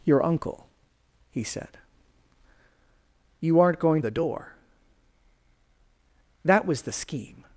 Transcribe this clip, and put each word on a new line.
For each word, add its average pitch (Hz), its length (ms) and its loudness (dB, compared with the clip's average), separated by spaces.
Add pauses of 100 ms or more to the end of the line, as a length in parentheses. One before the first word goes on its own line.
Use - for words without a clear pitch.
"Your 139 200 4
uncle," - 440 -4 (640)
he 120 120 -6
said. - 260 -10 (1700)
"You 165 200 4
aren't 175 200 4
going 156 220 2
the 113 100 -4
door?" 151 440 -6 (1900)
"That 190 200 2
was 151 160 -2
the 123 100 -10
scheme." - 520 -12 (140)